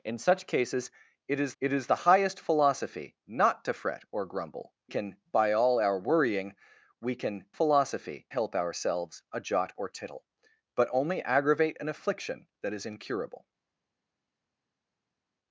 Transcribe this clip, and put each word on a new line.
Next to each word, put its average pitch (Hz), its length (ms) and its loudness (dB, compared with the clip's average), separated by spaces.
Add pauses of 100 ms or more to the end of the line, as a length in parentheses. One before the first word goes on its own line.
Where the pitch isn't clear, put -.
In 117 140 -6
such 180 300 2
cases 127 440 0 (360)
it 139 120 -2
is 139 200 -2
it 135 120 0
is 135 140 -2
the - 180 0
highest 190 360 4
philosophy 139 760 0 (100)
not 151 380 0
to 127 100 -2
fret - 380 -6
or 101 140 -4
grumble 87 480 -8 (140)
can, 104 300 -6 (140)
by 110 200 4
all 120 280 4
our 101 180 2
worrying, 104 560 0 (460)
we 120 160 -2
can 104 360 -6
philosophy 139 760 0
help 113 260 -2
ourselves 87 680 -2 (100)
a 113 80 -6
jot 92 360 -2
or 95 120 -6
tittle, 78 360 -12 (500)
but 120 160 2
only 151 320 0
aggravate 143 560 2
an 147 100 -6
affliction - 580 -6 (160)
that 104 100 -4
is 101 120 -8
incurable. 107 600 -8 (2000)